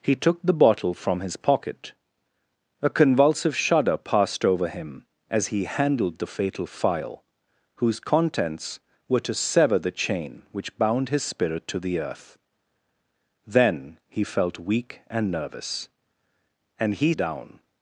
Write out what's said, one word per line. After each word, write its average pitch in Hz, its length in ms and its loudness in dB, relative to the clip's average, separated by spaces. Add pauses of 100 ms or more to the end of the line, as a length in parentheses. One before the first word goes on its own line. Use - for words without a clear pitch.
He 139 140 2
took 170 280 0
the 175 100 2
bottle 113 420 6
from 90 240 -2
his 92 180 -6
pocket: - 560 -2 (880)
a 147 80 0
convulsive 143 640 4
shudder 117 420 2
passed - 460 0
over 92 240 2
him 78 380 -10 (240)
as 107 180 -2
he 101 180 -2
handled 120 520 -2
the - 80 -4
fatal 95 400 -4
phial 80 580 -4 (520)
whose 117 240 0
contents 113 800 -2 (280)
were 127 120 2
to 113 160 -4
sever 135 420 2
the 90 140 0
chain 80 500 -6 (100)
which - 280 -8
bound 117 300 0
his 139 120 -2
spirit - 460 -4
to 95 120 -6
the 87 200 -2
earth. - 400 -10 (1040)
Then 101 640 0
he - 160 -4
felt 90 340 -2
weak 107 480 -4
and 110 240 -2
nervous; - 580 -8 (920)
and 104 160 0
he 147 200 0
down. 73 420 -6 (240)